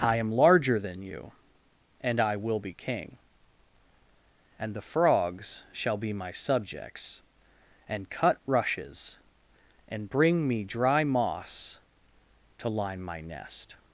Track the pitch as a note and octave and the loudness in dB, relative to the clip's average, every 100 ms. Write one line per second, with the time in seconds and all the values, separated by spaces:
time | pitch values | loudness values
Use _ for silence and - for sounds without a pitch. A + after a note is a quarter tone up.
0 | A#2 A#2 A2 A2+ D#3 F3+ C3 A2 F#2+ F2+ | 4 2 0 6 8 8 6 0 0 -8
1 | F#2+ D2+ - - _ _ _ _ _ _ | -10 -10 -12 -18 _ _ _ _ _ _
2 | B2+ A#2 A2 G#2 A2 A2 G2+ F2 - A2+ | -2 2 0 0 -2 -2 -4 -10 -6 -6
3 | - - _ _ _ _ _ _ _ _ | -8 -18 _ _ _ _ _ _ _ _
4 | _ _ _ _ _ - A2 G#2 - D#3+ | _ _ _ _ _ -8 -6 -6 -4 2
5 | E3+ A#2 F2+ F2+ A2+ - - - A#2+ G#2 | 6 6 2 -4 -10 -10 -12 -4 -2 -2
6 | A2 G2+ F2+ - - C3 G2+ D2 G#1 - | -2 -4 -4 -4 0 0 0 -10 -10 -8
7 | - - _ _ _ _ _ _ - G#2 | -8 -8 _ _ _ _ _ _ -8 -8
8 | F#2+ - F3 - - B2+ - - C#2 - | -6 2 2 2 2 2 2 -4 -6 -8
9 | - - _ _ _ _ _ _ - A2 | -8 -10 _ _ _ _ _ _ -10 -8
10 | G#2 C3 E3 E3+ D3 A#2 G2 A#2 B2+ D3 | -2 4 4 4 2 0 -2 0 2 4
11 | D3 B2+ G#2+ E2 - - - - _ _ | 2 2 0 -2 -6 -6 -6 -10 _ _
12 | _ _ _ _ _ - A#2 A2 G2 F#2+ | _ _ _ _ _ -6 -4 -2 -2 -4
13 | F2+ E2 D#2+ C#2+ - - - - _ | -8 -8 -10 -12 -8 -8 -8 -16 _